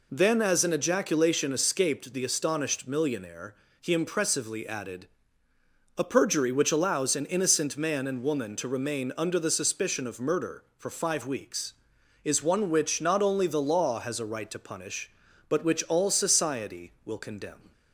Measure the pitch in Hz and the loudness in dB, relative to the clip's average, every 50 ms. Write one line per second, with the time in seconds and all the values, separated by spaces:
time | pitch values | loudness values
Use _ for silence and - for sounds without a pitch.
0 | _ _ 139 135 180 214 240 226 220 196 180 160 - 175 165 147 131 160 175 196 | _ _ 2 4 4 6 6 4 4 4 4 4 4 2 0 0 2 0 0 0
1 | 196 - 165 156 160 170 156 - 160 139 135 117 - - - - 190 160 135 - | 0 0 4 4 4 4 4 2 0 -2 0 0 0 0 2 2 2 2 0 -2
2 | - 131 123 135 127 123 - - - 160 160 156 139 117 - - - 127 135 151 | -6 -10 -6 -6 -4 -2 -2 0 0 0 0 0 0 -2 -4 -6 -4 -4 -2 0
3 | 160 143 117 98 92 87 85 85 90 104 - _ _ _ _ _ - - 175 165 | 0 0 0 -4 -6 -12 -14 -14 -14 -14 -16 _ _ _ _ _ -2 0 2 2
4 | 160 - - 214 202 196 - 143 117 110 110 110 110 101 110 107 98 95 92 90 | 0 0 -2 -2 0 0 0 -2 -2 -6 -8 -8 -6 -8 -8 -8 -8 -8 -10 -12
5 | 87 _ _ _ _ _ _ _ _ _ _ _ _ _ _ _ _ _ _ - | -14 _ _ _ _ _ _ _ _ _ _ _ _ _ _ _ _ _ _ -4
6 | 175 - - 254 269 214 196 156 131 123 127 139 147 - 165 151 175 196 175 139 | -4 4 4 4 6 6 2 2 2 2 2 2 2 4 4 2 2 2 2 0
7 | 135 127 - 143 - - 180 180 190 170 - - 151 139 - 139 151 160 151 135 | 0 0 0 -2 -2 -2 0 0 4 4 4 4 2 -2 -2 -4 -2 -2 -2 -2
8 | 131 135 131 123 117 143 151 143 117 104 104 104 - 123 131 131 131 147 147 135 | -2 -4 -4 -2 -2 0 0 0 -2 -4 -6 -8 -4 -4 -4 -2 -2 -2 -2 -2
9 | 127 127 - - 160 180 175 180 156 160 - - 151 - - - 196 180 - - | -4 -4 -2 -2 -2 0 0 0 0 0 0 0 0 -2 0 -2 -2 -2 -2 -4
10 | 131 120 110 - 123 143 175 180 120 92 76 - _ _ _ _ - 127 - - | -4 -6 -6 -4 -2 -2 -2 -2 -2 -6 -10 -14 _ _ _ _ -12 -10 -6 -4
11 | 170 165 160 147 113 131 139 - - - - - - - - _ _ _ _ _ | -2 -2 -2 -2 -2 -4 -6 -6 -6 -8 -8 -8 -8 -8 -12 _ _ _ _ _
12 | _ _ _ _ _ 151 143 - 139 160 180 214 214 175 160 156 147 - - - | _ _ _ _ _ 0 0 2 2 2 2 2 2 2 2 2 2 2 -2 0
13 | 156 170 185 202 202 202 196 196 190 165 139 151 139 139 160 180 170 139 117 107 | 2 2 2 4 4 2 4 2 0 2 2 0 2 2 2 2 2 2 0 -2
14 | 104 120 110 113 117 107 113 110 104 - - - _ - 110 95 92 101 - - | -4 -6 -6 -6 -6 -6 -6 -8 -8 -8 -10 -14 _ -12 -14 -12 -10 -10 -10 -10
15 | - - _ _ _ _ - - _ _ 151 151 156 160 160 160 - - 165 170 | -10 -12 _ _ _ _ -20 -20 _ _ 0 2 2 2 0 0 0 2 2 2
16 | 196 202 - - 208 185 - - 185 156 139 120 107 98 90 87 87 87 _ _ | 4 2 2 2 4 4 4 4 4 2 -2 -4 -6 -8 -10 -12 -14 -16 _ _
17 | _ 110 110 104 - 117 107 101 104 90 76 - - - _ _ _ _ | _ -8 -8 -8 -8 -10 -10 -10 -10 -12 -14 -18 -20 -20 _ _ _ _